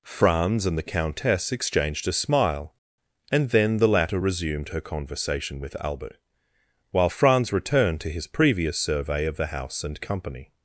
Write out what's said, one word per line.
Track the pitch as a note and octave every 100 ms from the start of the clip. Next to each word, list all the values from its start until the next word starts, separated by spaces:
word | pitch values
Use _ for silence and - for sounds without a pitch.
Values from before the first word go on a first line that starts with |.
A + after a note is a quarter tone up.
Franz | - - G2 E2 F2+ A2+
and | F#2 D#2+
the |
countess | - F2+ D#2+ - C3+ F#2 -
exchanged | B2+ - - D2 D2+ -
a |
smile, | - - C#3+ G2 D2 D2+ _ _ _ _ _ _
and | C#3+ C3
then | A2 G#2+ A2
the | A2
latter | G2 E2 F#2+
resumed | F#2+ F2 E2 D2 D2
her | E2
conversation | - D#2 C#2+ C#2+ - C#2+ - C#2
with | C#2 -
Albert, | D2+ C#2 C2 - _ _ _ _ _ _ _
while | F#2 F2
Franz | - C#3 C3 A#2+
returned | G2 - C#3+ G2+ D#2
to | D#2+
his | D#2+ -
previous | - D#3 F#2+ D#2 -
survey | - D2+ C#2+ D2 D#2
of | D#2
the |
house | D2+ C#2+ C2 -
and | D2+ D2
company. | - G2+ D#2 B1+ B1+ _